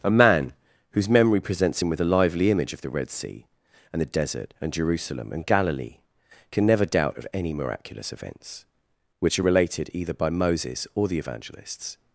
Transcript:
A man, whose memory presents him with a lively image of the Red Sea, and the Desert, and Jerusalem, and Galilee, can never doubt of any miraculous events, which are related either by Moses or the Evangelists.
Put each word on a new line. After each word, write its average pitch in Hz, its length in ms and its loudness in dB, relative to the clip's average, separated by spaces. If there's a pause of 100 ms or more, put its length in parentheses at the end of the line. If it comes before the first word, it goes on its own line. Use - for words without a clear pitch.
A 101 60 0
man, 101 440 6 (400)
whose 101 140 2
memory 113 320 6
presents 92 440 0
him 87 80 0
with 80 100 -2
a 87 160 2
lively 90 360 2
image 80 220 -2
of 67 80 -14
the 69 80 -10
Red 65 220 -6
Sea, - 360 -12 (440)
and 82 100 -2
the 78 40 2
Desert, 71 560 -4
and 78 120 -4
Jerusalem, 80 600 -4
and 82 120 -8
Galilee, 78 520 0 (560)
can 104 120 2
never 104 200 6
doubt 80 320 0
of 60 160 -12
any 87 200 -2
miraculous 57 600 -8
events, - 520 -14 (540)
which 87 220 2
are 92 80 2
related 90 460 2
either 82 200 -6
by 78 160 -2
Moses 85 680 -2
or 104 120 0
the 87 120 -2
Evangelists. - 760 -12 (180)